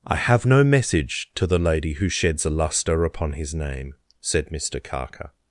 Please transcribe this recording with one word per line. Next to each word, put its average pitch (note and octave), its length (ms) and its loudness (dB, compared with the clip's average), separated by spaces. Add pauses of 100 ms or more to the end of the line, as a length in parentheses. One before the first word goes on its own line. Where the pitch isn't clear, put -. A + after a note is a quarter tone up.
"I - 100 -2
have A#2+ 320 2
no C3 160 8
message B2 720 2
to - 100 0
the F2 140 2
lady D#2+ 340 0
who F#2 160 -2
sheds E2 360 -2
a E2 40 0
lustre D#2+ 560 0
upon D#2+ 280 -4
his D2+ 200 -8
name," C#2 400 -8 (260)
said - 320 -2
Mister D2 280 -6
Carker. - 520 -10 (200)